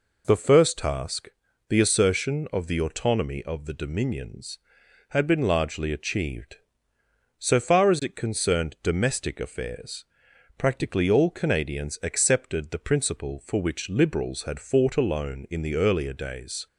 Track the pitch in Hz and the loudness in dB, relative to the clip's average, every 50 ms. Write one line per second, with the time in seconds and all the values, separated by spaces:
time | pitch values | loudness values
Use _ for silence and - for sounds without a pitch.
0 | _ _ _ _ _ - 107 - - - 139 160 165 - - - - 78 69 67 | _ _ _ _ _ 2 2 2 6 8 8 8 8 6 0 -4 -4 -4 -4 -4
1 | 64 - - - - - _ _ _ _ _ _ _ _ 107 110 110 - - - | -6 -8 -8 -10 -12 -14 _ _ _ _ _ _ _ _ 4 4 4 4 4 4
2 | 104 95 90 - - 135 139 151 156 - - 98 87 82 87 80 80 78 - - | 4 4 2 0 -2 -4 -4 -4 -4 -4 -4 -4 -2 -2 -2 -2 -2 -2 -4 -2
3 | - 120 117 113 80 69 69 69 - - 82 76 73 78 73 - 80 71 78 95 | 0 0 0 0 -2 -4 -6 -8 -6 -8 -8 -8 -8 -12 -8 -8 -8 -6 -4 -4
4 | 127 135 92 69 64 55 - - - - - _ _ _ _ _ _ _ _ _ | -2 -2 -4 -6 -8 -10 -14 -16 -16 -16 -16 _ _ _ _ _ _ _ _ _
5 | _ _ - 139 147 151 170 156 139 98 85 82 80 78 - - 78 78 73 - | _ _ -2 -2 2 2 0 2 4 2 2 2 2 0 -2 -4 -2 -2 -4 -4
6 | - - - 107 85 69 64 58 - _ - _ _ _ _ _ _ _ _ _ | -6 -4 -2 -2 -2 -2 -6 -10 -12 _ -20 _ _ _ _ _ _ _ _ _
7 | _ _ _ _ _ _ _ _ - - 131 123 - - 175 185 196 202 185 143 | _ _ _ _ _ _ _ _ 0 2 2 2 4 4 4 6 6 6 4 2
8 | 139 - _ - - 113 110 - - 98 87 85 82 80 - _ - 92 85 90 | 0 -8 _ -6 -6 -4 -4 -2 0 2 2 2 0 -2 -6 _ -2 0 0 2
9 | 110 131 - - - - - - - - - - 64 60 62 - - - - - | 0 0 -2 -4 -6 -8 -6 -6 -10 -8 -6 -8 -8 -8 -8 -10 -12 -14 -14 -14
10 | - _ _ _ _ _ _ _ _ _ _ - - 135 131 _ - - - 98 | -16 _ _ _ _ _ _ _ _ _ _ -2 0 0 0 _ -6 -2 0 0
11 | 90 90 104 131 160 175 _ - - 151 107 80 73 67 71 71 73 73 - - | 4 4 6 4 4 2 _ -2 -2 0 0 0 0 -2 -4 -6 -6 -6 -8 -6
12 | - 85 - - - - 131 127 - _ - 82 76 78 - 80 _ - 143 143 | -8 -6 -2 0 2 2 2 2 0 _ -6 -6 -4 -6 -10 -10 _ 0 0 0
13 | - - 85 _ 78 69 71 69 - - - 107 87 82 76 - - - 95 123 | 0 -4 -6 _ -6 -8 -8 -10 -8 -2 -2 0 0 0 -2 -4 -8 -4 0 0
14 | 165 160 - 76 64 64 65 - - 76 71 - - - - 135 131 131 - 151 | 0 2 2 -4 -4 -4 -6 -8 -8 -8 -8 -8 -6 2 2 4 4 4 2 0
15 | 131 98 78 76 73 69 65 67 67 - - 82 78 78 73 76 92 107 98 82 | 0 0 0 -2 -4 -6 -8 -10 -8 -6 -6 -4 -2 -2 0 2 2 2 2 2
16 | 69 69 67 65 69 65 64 64 64 - - - - _ _ | -2 -4 -6 -8 -8 -8 -8 -10 -12 -12 -12 -12 -12 _ _